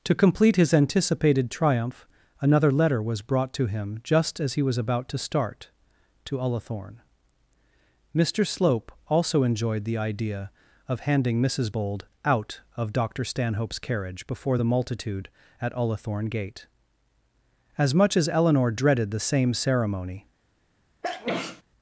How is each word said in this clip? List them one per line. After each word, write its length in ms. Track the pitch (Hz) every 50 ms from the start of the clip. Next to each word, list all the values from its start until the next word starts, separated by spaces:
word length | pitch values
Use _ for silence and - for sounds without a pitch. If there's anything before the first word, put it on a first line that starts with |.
| _
To 100 | - 170
complete 400 | - 202 185 170 - 214 226 -
his 180 | 185 170 151 -
anticipated 760 | 151 143 139 - 196 175 - 156 - - 151 139 135 127 120
triumph, 560 | - - 165 151 131 117 117 123 - - - _ _ _ _ _ _ _
another 300 | 143 139 151 151 151 147
letter 320 | 131 147 165 156 139 113 107
was 180 | 117 113 104
brought 320 | 104 - 135 131 131 131 -
to 140 | - 131
him 320 | 104 104 110 104 101 107 113 _
just 360 | - 160 160 160 - - -
as 140 | 156 127 -
he 80 | 151 139
was 140 | 135 120
about 300 | 123 113 117 123 120 131 -
to 80 | - 131
start 500 | - - - 151 123 - - _ - _ _ _ _ _ _ _ _ _ _ _ _
to 120 | - 139
Ullathorne. 640 | 127 127 127 120 117 - - 117 104 95 98 107 117 _ _ _ _ _ _ _ _ _ _ _ _ _ _ _ _ _ _ _ _ _ _
Mister 320 | - 156 170 - - - 202
Slope 480 | - - - 190 165 123 113 _ - - _ _ -
also 340 | 151 165 170 - - 151 131
enjoyed 420 | 120 117 107 117 113 110 110 104
the 140 | 113 113 110
idea 500 | 107 110 104 101 113 107 101 98 98 98 _ _ _ _ _ _ _
of 140 | - 127 120
handing 380 | - 147 143 139 123 127 117 117
Missus 300 | 127 131 - - 123
Bold 380 | 107 - 110 104 101 101 98 - _ _ _ -
out 360 | 147 135 110 104 - - - _ _ _
of 160 | - 117 107
Doctor 320 | 104 127 117 107 - - 120
Stanhope's 560 | - - - 123 117 107 101 117 107 - -
carriage 440 | - - 127 104 95 92 92 - - -
before 280 | 127 - - 139 127
the 120 | 120 117
multitude 640 | 117 123 127 123 - 120 - - 113 101 95 92 - _ _ _ _ _ _
at 120 | 127 120 -
Ullathorne 540 | 123 120 113 110 101 - 113 104 104 110
gate, 380 | 110 113 110 98 92 - - - _ _ _ _ _ _ _ _ _ _ _ _ _ _ _ _ _ _ _ _ _ _
as 160 | - 147 135 131
much 220 | 175 202 202 -
as 120 | 190 151
Eleanor 440 | 165 156 160 170 170 151 135 127 120
dreaded 400 | 110 107 127 147 139 120 110 101
the 80 | 110 107
same 340 | - - 151 135 127 123 120
ceremony. 720 | - - 139 131 123 113 104 101 95 90 92 92 95 _ _ _ _ _ _ _ _ _ _ _ _ _ _ _ _ - 349 - - 214 247 - - - - - - _ _ _ _